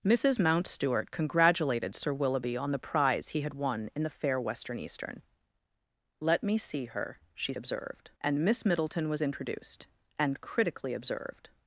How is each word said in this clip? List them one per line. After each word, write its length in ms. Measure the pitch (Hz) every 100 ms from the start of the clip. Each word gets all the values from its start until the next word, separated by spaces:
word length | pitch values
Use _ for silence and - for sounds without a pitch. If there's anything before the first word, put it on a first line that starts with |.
Missus 360 | 190 233 277 247
Mountstuart 720 | 165 165 185 - 135 117 -
congratulated 840 | - 156 165 165 175 147 120 92
Sir 160 | - 151
Willoughby 460 | 139 135 131 123 120
on 140 | 143
the 80 | 139
prize 500 | - 156 139 95 -
he 120 | 151
had 120 | 143
won 380 | 139 139 110 107
in 60 | 147
the 80 | 156
fair 320 | - 143 131
western 380 | 113 120 - 120
eastern. 420 | 80 - - - _ _ _ _ _ _ _ _ _ _
"Let 220 | 156 165
me 160 | 196 214
see 280 | - 143
her," 340 | 120 - - - _
she 180 | - -
observed; 560 | 120 120 110 - - - _
and 240 | 151 143
Miss 220 | 170 247 202
Middleton 420 | 170 156 175 156
was 140 | 151
introduced 640 | 147 139 - - - - - _ _ -
and 200 | 143 135
critically 500 | - - 196 - 131
observed. 560 | 117 - 113 - - - _